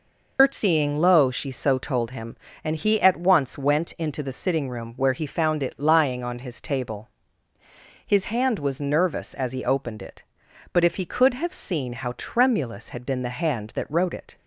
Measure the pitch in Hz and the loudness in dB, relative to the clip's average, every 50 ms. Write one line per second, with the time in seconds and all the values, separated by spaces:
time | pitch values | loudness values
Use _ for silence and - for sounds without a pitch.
0 | _ _ _ _ _ _ _ - 269 269 - - - 190 165 156 147 147 147 147 | _ _ _ _ _ _ _ 2 2 4 4 0 2 2 2 2 2 0 0 2
1 | 165 185 185 165 139 127 123 - - 139 131 - - 143 135 131 - - 135 123 | 4 6 6 6 4 4 0 -4 -6 -4 -4 0 2 2 2 2 0 0 0 0
2 | 117 113 127 127 113 117 - _ - - - - - 156 160 156 - 214 214 208 | 0 -2 -6 -8 -8 -8 -10 _ -20 -20 -20 -8 -4 -4 -4 0 2 2 2 4
3 | - 190 180 - 175 185 185 151 135 - - - 131 143 147 151 170 - - - | 4 4 2 4 2 4 4 4 4 0 -4 0 2 2 2 2 0 -2 -4 -2
4 | 165 156 147 - 139 135 131 - - 190 170 156 139 127 123 120 117 117 120 131 | -4 -2 -2 -4 -4 -2 -2 0 0 2 0 0 -2 -2 -4 -6 -6 -8 -4 0
5 | 135 135 127 - 156 135 - - 160 156 156 151 139 - - - 139 151 160 165 | 0 0 2 0 -4 -4 0 0 0 2 2 0 -2 -4 -4 -2 2 4 4 4
6 | 151 135 127 123 123 123 120 120 127 131 120 - - - 147 135 127 117 110 101 | 4 2 -2 -2 -4 -4 -6 -6 -8 -6 -8 -6 -4 -2 -2 -2 -2 -4 -6 -8
7 | 113 _ _ _ _ _ _ _ _ _ _ _ _ - - - - - - - | -8 _ _ _ _ _ _ _ _ _ _ _ _ -20 -20 -20 -20 -20 -20 -20
8 | _ - 202 196 - - 214 240 262 262 226 180 143 139 135 - 143 139 143 156 | _ 0 2 2 2 0 0 0 0 0 0 0 -2 -2 -2 0 -2 0 2 2
9 | 185 175 139 87 101 - - - 131 120 127 131 - 120 135 135 _ 117 110 107 | 2 0 -2 -4 -4 -4 -4 -2 -4 -4 -2 -2 0 0 0 0 _ -6 -8 -8
10 | 92 - _ - - _ _ _ _ _ _ - - - _ 180 165 254 - - | -10 -12 _ -16 -20 _ _ _ _ _ _ -20 -20 -2 _ 2 2 2 -2 -4
11 | 180 - - - 254 262 247 247 311 349 - - - - 185 151 131 123 120 - | -8 -6 2 4 4 4 4 0 -4 -2 0 0 0 2 0 0 -2 -4 -6 -6
12 | - 123 123 - - - - 226 254 262 240 185 131 117 110 104 - - - 123 | -6 -6 -6 -6 -10 -4 0 2 2 4 2 0 -2 -4 -4 -6 -6 -4 -6 -6
13 | 123 139 135 127 123 123 117 127 170 160 131 110 104 110 - 135 - - 143 170 | -4 -2 -2 -2 -2 -4 -4 -2 0 0 0 -2 -4 -6 -6 -6 -6 -2 0 0
14 | 185 170 - 95 _ - - _ _ | 0 0 -2 -8 _ -14 -20 _ _